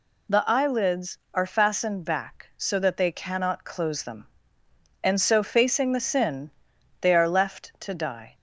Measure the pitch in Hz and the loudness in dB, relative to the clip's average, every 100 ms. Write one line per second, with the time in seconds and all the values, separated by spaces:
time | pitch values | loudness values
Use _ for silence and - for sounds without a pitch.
0 | _ _ - 202 - 240 285 240 190 180 | _ _ 0 0 2 2 2 2 0 -2
1 | 180 - _ - 185 - 208 208 220 196 | -6 -14 _ -4 0 2 2 2 -4 -4
2 | 170 147 117 - - _ - 196 190 185 | -4 -4 -6 -18 -20 _ -4 2 0 2
3 | 180 - 180 185 185 170 - - 165 147 | -2 -2 -6 -2 -2 -4 -8 -4 -4 -4
4 | - 107 - _ _ _ _ _ _ _ | -10 -14 -18 _ _ _ _ _ _ _
5 | 185 196 - 220 208 240 254 - 254 254 | -2 0 2 2 4 2 2 2 0 -2
6 | - 277 196 135 151 _ _ _ _ _ | -2 0 0 -2 -10 _ _ _ _ _
7 | 180 170 170 185 196 - - _ - 175 | 2 4 4 2 0 -4 -20 _ -10 -6
8 | 151 117 117 _ | -6 -8 -16 _